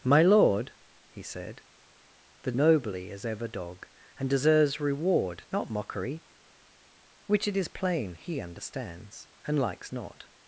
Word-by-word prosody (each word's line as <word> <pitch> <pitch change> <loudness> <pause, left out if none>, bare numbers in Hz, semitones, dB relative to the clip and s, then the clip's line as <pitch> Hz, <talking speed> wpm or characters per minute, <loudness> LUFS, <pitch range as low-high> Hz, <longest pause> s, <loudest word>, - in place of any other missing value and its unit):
'My 145 +5 +7
lord,' 185 - +6 0.4
he - - -14
said, - - -9 0.8
'the 130 - -3
nobly 125 - +3
as 100 +2 -9
ever 115 +1 -4
dog, 90 -5 -9 0.3
and 135 0 -3
deserves 150 +1 +4
reward, 145 - 0
not - - -2
mockery, 115 +8 -5 1.0
which 210 0 +2
it 205 -1 -2
is 190 -4 0
plain 165 - -2
he 140 - -6
understands, 85 +2 -10 0.2
and 150 0 0
likes 115 -9 -3
not. - - -10
135 Hz, 130 wpm, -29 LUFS, 100-155 Hz, 1.0 s, My